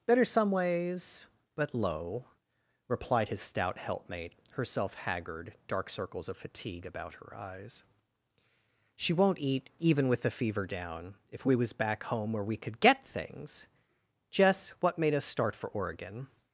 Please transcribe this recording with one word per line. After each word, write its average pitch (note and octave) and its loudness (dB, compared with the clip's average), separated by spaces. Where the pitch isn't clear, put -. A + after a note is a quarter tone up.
"Better A#3+ 8
some G#3+ 4
ways, F3+ 0
but D3 -2
low," F#2 0
replied A#2 2
his A2 -4
stout F#2 -2
helpmate, F2 -6
herself A#2 -2
haggard, E2+ -6
dark F#2+ -2
circles - -6
of F#2+ -8
fatigue F#2 -8
about E2+ -10
her - -18
eyes. G2+ -12
"She - 0
won't F#3+ 4
eat, C3+ -2
even D3 4
with B2 2
the A#2+ 0
fever G#2 -2
down. F2 -8
If - -12
we C3 6
was A#2+ 2
back G#2+ -2
home A2+ -2
where G#2 -2
we G#2 -2
could - -10
get C4 6
things! - -8
Jess, F#3+ 4
what F3 2
made D#3 4
us C#3 0
start A2+ 0
for - -8
Oregon?" G2 -6